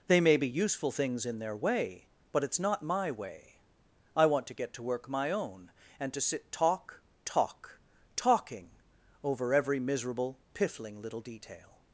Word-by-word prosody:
They 180 -1 +8
may 160 -3 +8
be 140 -3 0
useful 185 - +1
things 125 -4 -1
in 115 -2 -4
their 110 -1 -5
way, - - -1 0.2
but 145 -1 +2
it's 140 - +1
not 200 0 +1
my 180 +2 -1
way. 115 - -11 0.5
I 160 0 +8
want 145 -5 +2
to - - -9
get - - -6
to 120 - -10
work 125 +1 -3
my 135 +1 -1
own, 95 - -5 0.3
and 135 -1 -4
to 140 - -3
sit - - 0
talk, 165 +3 +1 0.2
talk, - - -1 0.4
talking - - +2 0.5
over 130 -2 0
every 140 -1 +4
miserable, 125 0 -2
piffling 110 - -3
little 115 0 -8
detail. 110 -2 -16
135 Hz, 165 wpm, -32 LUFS, 120-155 Hz, 0.5 s, They